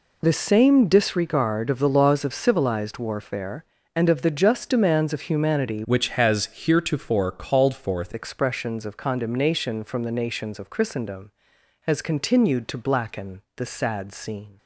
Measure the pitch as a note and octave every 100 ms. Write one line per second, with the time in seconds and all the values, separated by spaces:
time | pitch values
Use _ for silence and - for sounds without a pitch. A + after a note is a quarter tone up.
0 | _ _ D#3+ D#3 - G3+ C4+ C#4 F#3+ G3
1 | - F3+ E3+ D3 A2+ G#2+ A#2 B2 C#3 C#3
2 | C#3 C#3+ C#3 - - F#3+ C3+ A2 G#2+ -
3 | A2+ G#2 - G#2 F#2+ C3 _ _ _ E3
4 | E3+ D3+ E3 C#3+ G3 B3 - B3 F#3+ D#3
5 | D#3 D3 - D3+ D#3 D3+ A#2+ G#2+ A2+ A#2+
6 | - - A#2 G#2+ - - - E3 E3 C#3+
7 | - G#2+ F#2 - - C3+ C3+ B2 - F2+
8 | E2+ A#2 - - C3+ - A#2 A2+ G#2+ -
9 | C#3 B2+ A2+ A#2+ D3 E3 B2+ A2 G#2+ B2
10 | A#2 A#2+ A#2+ - G#2+ G#2 G2+ - A3 C#3
11 | G#2+ F#2+ G2 _ _ _ _ _ - D3+
12 | - D3+ - B3 G#3+ B2+ A#2 B2+ C3+ C3+
13 | A2+ - G2 F#2+ _ - A#2+ - B2 G#2
14 | G2 - - G#2 G#2 G2